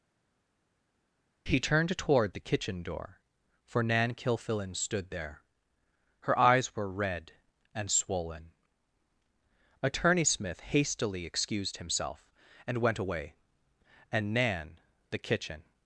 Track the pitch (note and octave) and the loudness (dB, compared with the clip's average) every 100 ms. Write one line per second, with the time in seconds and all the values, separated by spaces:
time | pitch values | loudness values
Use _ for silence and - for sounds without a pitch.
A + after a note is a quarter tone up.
0 | _ _ _ _ _ _ _ _ _ _ | _ _ _ _ _ _ _ _ _ _
1 | _ _ _ _ - C#3 - D3+ E3+ F#3 | _ _ _ _ 0 0 4 2 2 -2
2 | - C3+ G#2 - - C#3+ - F2+ F2 D2+ | 4 4 4 -4 -2 -2 -2 -6 -6 -8
3 | D#2+ - _ _ _ _ _ A#2+ A2+ A2+ | -10 -16 _ _ _ _ _ 0 2 2
4 | A#2+ A#2+ B2+ A#2 - A2 F#2+ F2+ - G#2 | 2 0 0 0 0 -2 -2 -6 -2 -2
5 | F2+ F2+ D#2 D#2 _ _ _ _ _ _ | -4 -8 -8 -12 _ _ _ _ _ _
6 | _ _ - B2 B2+ B2+ B2 - G2+ F#2 | _ _ 0 6 6 6 2 -4 -4 -2
7 | G2+ E2+ D#2+ - _ _ _ A2 G2+ - | -2 -2 -8 -20 _ _ _ -8 0 0
8 | - F#2 E2 D#2+ E2 _ _ _ _ _ | 0 -4 -4 -10 -14 _ _ _ _ _
9 | _ _ _ _ _ _ _ _ C3+ - | _ _ _ _ _ _ _ _ -2 2
10 | F3 F3+ D3+ - G2 - - D3 C#3+ - | 4 4 2 0 -4 -8 2 2 2 -2
11 | A2 F#2+ E2 - - G#2+ F#2+ - E2+ - | -2 -2 -6 -4 -2 -2 -4 -8 -4 -4
12 | C#2+ C#2 _ _ - - - B2 A2+ G#2+ | -4 -8 _ _ -20 -12 -6 0 0 0
13 | F#2+ E2+ D2 _ _ _ _ _ _ - | -2 -4 -6 _ _ _ _ _ _ -20
14 | _ A2+ G#2 A2+ B2 F2+ D#2 E2+ _ _ | _ -2 0 0 0 -2 -8 -18 _ _
15 | _ - - A2 - D#2 - _ | _ -8 -2 -2 -2 -12 -16 _